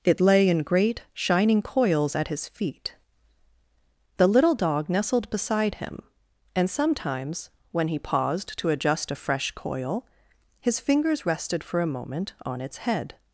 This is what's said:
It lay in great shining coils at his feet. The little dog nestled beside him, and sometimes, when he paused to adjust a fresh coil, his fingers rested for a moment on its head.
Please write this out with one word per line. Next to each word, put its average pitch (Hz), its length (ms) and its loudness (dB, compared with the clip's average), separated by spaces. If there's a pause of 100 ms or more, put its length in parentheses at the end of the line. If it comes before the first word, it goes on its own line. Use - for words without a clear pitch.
It 170 160 4
lay 196 300 6
in 165 140 2
great 196 400 0 (100)
shining 208 480 2
coils 160 560 0
at 151 120 -2
his 147 200 -6
feet. - 480 -8 (1200)
The 185 120 6
little 285 260 6
dog 156 340 0
nestled 208 420 0
beside 214 460 -2
him, - 260 -10 (540)
and 185 140 2
sometimes, 156 800 -4 (220)
when 160 160 0
he 160 100 -2
paused 143 600 -2
to 170 120 0
adjust 151 420 0
a 143 40 -4
fresh - 360 -4
coil, 143 540 -6 (540)
his 240 200 -2
fingers 294 460 0
rested 165 360 -4
for 175 200 -2
a 160 120 -2
moment 131 380 -6 (140)
on 127 160 -6
its 135 160 -10
head. 170 380 -4 (180)